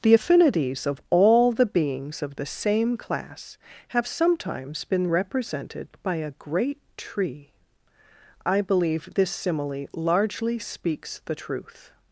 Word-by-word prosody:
The 225 Hz, 0 st, +7 dB
affinities 220 Hz, -, +5 dB
of 140 Hz, -1 st, -2 dB
all 225 Hz, +7 st, +7 dB
the 245 Hz, +1 st, +3 dB
beings 145 Hz, -5 st, -2 dB
of 140 Hz, -1 st, -6 dB
the 140 Hz, -, -5 dB
same 225 Hz, +7 st, 0 dB
class -, -, -7 dB, 0.3 s
have 240 Hz, -1 st, 0 dB
sometimes 325 Hz, -, -1 dB
been 180 Hz, -2 st, 0 dB
represented 195 Hz, +9 st, -3 dB, 0.2 s
by 185 Hz, -4 st, -1 dB
a 155 Hz, -2 st, -4 dB
great 180 Hz, -, -2 dB, 0.2 s
tree. 150 Hz, -, -5 dB, 1.0 s
I 195 Hz, +3 st, +3 dB
believe 175 Hz, -4 st, 0 dB
this 190 Hz, -3 st, +3 dB
simile 145 Hz, -6 st, -3 dB
largely 205 Hz, +8 st, 0 dB
speaks 170 Hz, -6 st, -5 dB
the -, -, -3 dB
truth. -, -, -9 dB
185 Hz, 130 wpm, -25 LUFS, 150-225 Hz, 1.0 s, The